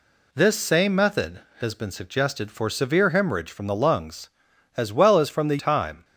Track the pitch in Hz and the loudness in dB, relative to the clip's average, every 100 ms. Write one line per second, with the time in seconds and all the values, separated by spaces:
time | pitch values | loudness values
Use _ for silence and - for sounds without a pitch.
0 | _ _ _ 131 202 214 - 160 202 190 | _ _ _ 0 0 2 0 2 2 2
1 | 202 160 85 85 _ _ 117 - 104 - | 0 0 -6 -10 _ _ -8 -6 -10 -10
2 | 92 135 139 - 104 - 110 - 131 165 | -6 -2 -2 -2 -10 -4 -4 -2 0 2
3 | 196 175 196 95 82 - 101 101 147 120 | 2 2 0 -4 -6 -8 -4 0 2 0
4 | 80 - - _ _ _ _ - 110 113 | -4 -16 -20 _ _ _ _ -6 -4 4
5 | 202 190 143 - 151 143 - 147 80 78 | 6 6 2 -2 -2 -2 0 -2 -2 -10
6 | _ | _